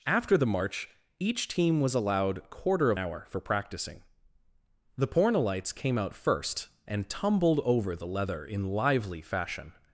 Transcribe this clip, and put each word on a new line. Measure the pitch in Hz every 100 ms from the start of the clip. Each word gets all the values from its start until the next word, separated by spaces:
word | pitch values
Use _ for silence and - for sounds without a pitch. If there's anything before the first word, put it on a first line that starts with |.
After | - 151 -
the | 190 123
march | 95 98 - - _ _ _
each | 196 240 -
team | - 170 160
was | 135
allowed | 123 101 98 98 95 -
quarter | - 185 190 135
of | 95
hour | 92 82 -
for | 95
practicing. | - 104 - 90 - 78 - _ _ _ _ _ _ _ _ -
The | 131
Pornellites | 165 214 214 107 95 -
came | - 135 120
out | 98
first | - - 80 - - - _ -
and | 104 98
tumbled | - 202 202 170 151
over | 123 120 98
the | 85 87
leather | 95 98 85
in | - 101 95
lively | 101 131 135 104 85
fashion. | - 95 87 - 71 - _